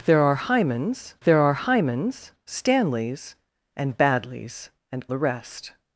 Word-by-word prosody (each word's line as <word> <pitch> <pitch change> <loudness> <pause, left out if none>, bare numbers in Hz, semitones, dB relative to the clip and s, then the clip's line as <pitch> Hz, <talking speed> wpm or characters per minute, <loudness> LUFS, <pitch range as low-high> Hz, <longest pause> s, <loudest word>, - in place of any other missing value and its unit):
There 160 -2 +6
are 140 -1 +4
Hymans 225 - -1
there 165 -3 +6
are 145 -1 +4
Hymans, 220 - -1 0.2
Stanleys 140 - -1 0.4
and 135 -4 -5
Badleys, 125 -3 -1 0.2
and 130 -1 -8
the 130 - -4
rest. 125 -5 -5
140 Hz, 120 wpm, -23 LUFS, 125-175 Hz, 0.4 s, There